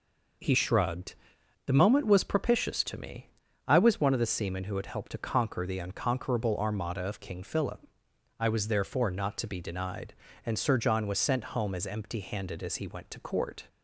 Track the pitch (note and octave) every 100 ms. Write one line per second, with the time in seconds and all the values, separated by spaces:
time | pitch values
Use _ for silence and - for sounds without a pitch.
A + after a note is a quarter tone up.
0 | _ _ _ _ - B2+ - A2+ F2 F2
1 | - - _ _ _ _ - C3+ F#3+ C#4
2 | A3+ G3+ - G3 - A#3+ - - - -
3 | - - - _ _ _ - D3 A3+ -
4 | C#3 C3 A#2 - G2 F#2 F#2 G2 - A2
5 | - - - B2+ A2+ - F#2 F#2 F2+ -
6 | A#2+ B2+ - A#2+ A#2 G#2+ G#2+ G#2 F2 F#2
7 | F#2 - - F2+ - D#3+ C3+ - - _
8 | _ _ _ _ A2+ A2 G#2 G#2 G2 C3
9 | A2 F2+ G2+ - G#2 F#2 F2 F2 F#2 G2
10 | G2 - - - - A2 - C3 B2 A2
11 | G#2 G2+ - B2+ - B2 G#2 F#2 F2+ G#2+
12 | G#2 A2+ - G2+ F#2 E2+ F2 - F#2 F2+
13 | - - - F#3+ - - - _